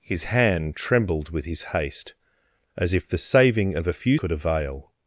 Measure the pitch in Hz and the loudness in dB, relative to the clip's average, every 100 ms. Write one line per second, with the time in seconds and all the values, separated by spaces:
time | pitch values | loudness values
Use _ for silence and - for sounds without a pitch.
0 | - 90 - 120 117 87 78 - - 120 | -4 -4 0 2 4 2 -2 -6 0 2
1 | 98 80 76 80 82 80 - 85 73 - | 2 -2 -2 -6 -4 -6 -4 -4 -4 -8
2 | - _ _ _ _ _ _ - 90 92 | -16 _ _ _ _ _ _ -4 0 0
3 | - 87 - 131 131 110 95 82 85 - | 0 -4 2 4 4 4 0 0 -2 -2
4 | 123 139 85 80 85 80 69 69 - _ | 0 0 0 -2 0 0 -2 -8 -14 _